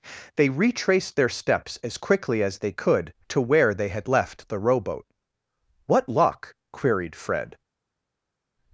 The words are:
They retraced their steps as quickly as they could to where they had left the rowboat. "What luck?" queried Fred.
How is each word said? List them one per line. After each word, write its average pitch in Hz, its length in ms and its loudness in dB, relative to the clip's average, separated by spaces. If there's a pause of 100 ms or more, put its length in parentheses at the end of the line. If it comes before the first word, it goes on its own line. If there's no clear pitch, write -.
(340)
They 143 140 4
retraced 190 640 0
their 127 140 4
steps - 540 -2
as 120 160 -8
quickly 135 420 0
as 98 160 -2
they 104 140 -4
could 92 420 -2 (140)
to - 140 -2
where 123 340 2
they 101 140 -4
had 101 180 -6
left 123 420 -2
the 107 80 -4
rowboat. 98 480 -2 (800)
"What 247 240 2
luck?" 117 460 0 (180)
queried 95 420 -2
Fred. 67 400 -6 (1200)